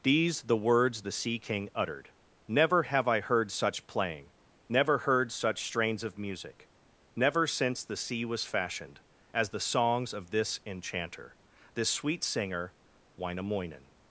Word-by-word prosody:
These 160 Hz, +4 st, +4 dB
the 115 Hz, -5 st, +2 dB
words 120 Hz, 0 st, +4 dB
the 100 Hz, -, -5 dB
sea 115 Hz, +2 st, -1 dB
king 105 Hz, -3 st, -4 dB
uttered: -, -, -4 dB, 0.4 s
"Never 160 Hz, +9 st, +5 dB
have 135 Hz, -3 st, +1 dB
I 115 Hz, -3 st, +5 dB
heard 115 Hz, 0 st, +1 dB
such -, -, -1 dB
playing, 80 Hz, -7 st, -4 dB, 0.4 s
Never 140 Hz, +4 st, +4 dB
heard 130 Hz, -3 st, +3 dB
such 110 Hz, -4 st, -1 dB
strains 110 Hz, -1 st, 0 dB
of 110 Hz, -4 st, -7 dB
music, 100 Hz, -3 st, -9 dB, 0.5 s
Never 145 Hz, +7 st, +4 dB
since 125 Hz, -5 st, 0 dB
the -, -, -7 dB
sea 120 Hz, -1 st, -3 dB
was 115 Hz, -1 st, -2 dB
fashioned, -, -, -4 dB, 0.3 s
As -, -, +1 dB
the -, -, -5 dB
songs 120 Hz, 0 st, +2 dB
of 90 Hz, -4 st, -10 dB
this 110 Hz, 0 st, 0 dB
enchanter, 90 Hz, -3 st, -7 dB, 0.4 s
This 115 Hz, -1 st, +2 dB
sweet 150 Hz, +4 st, -1 dB
singer, 90 Hz, -3 st, -2 dB, 0.4 s
Wainamoinen." 90 Hz, -1 st, -6 dB
115 Hz, 150 wpm, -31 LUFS, 100-125 Hz, 0.5 s, Never